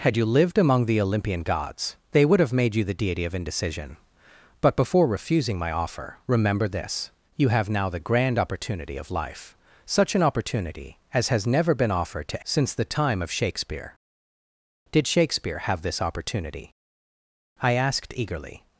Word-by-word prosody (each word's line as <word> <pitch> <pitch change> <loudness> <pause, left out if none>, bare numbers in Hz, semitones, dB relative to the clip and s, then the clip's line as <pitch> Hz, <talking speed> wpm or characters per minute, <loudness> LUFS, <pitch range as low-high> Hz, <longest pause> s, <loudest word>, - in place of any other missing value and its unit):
Had 125 -5 +2
you 115 - +3
lived 155 - +4
among 130 - +5
the 115 -1 +3
Olympian 100 -3 -1
gods, - - -3
they 145 -1 +6
would 200 +6 +6
have 160 -8 +4
made 125 -3 +2
you 110 0 +1
the 100 -2 -5
Deity 90 -4 -1
of 85 +2 -5
Indecision; 85 -5 -5 0.6
but - - +4
before 165 +7 +4
refusing 145 - 0
my 85 -1 -3
offer 85 0 -6
remember 110 -4 +2
this, 100 -4 -5 0.2
you 140 -3 +3
have 110 -3 +1
now 100 -3 0
the 90 -2 -6
grand 120 +7 +1
opportunity - - -4
of - - -11
life, - - -7 0.3
such 200 +1 +2
an 190 - +4
opportunity 115 - -2 0.2
as - - +2
has 110 -3 0
never 160 +7 +3
been 120 -5 +1
offered 85 -3 -3
to - - -7
since - - +1
the - - -2
time 145 -10 0
of 85 - -5
Shakespeare' - - -4 1.0
"'Did 155 -4 +4
Shakespeare 165 -5 +1
have - - -3
this - - -3
opportunity?' - - -5 0.9
I 125 -2 +3
asked 130 +2 0
eagerly. 90 - -7
115 Hz, 170 wpm, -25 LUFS, 95-135 Hz, 1.0 s, they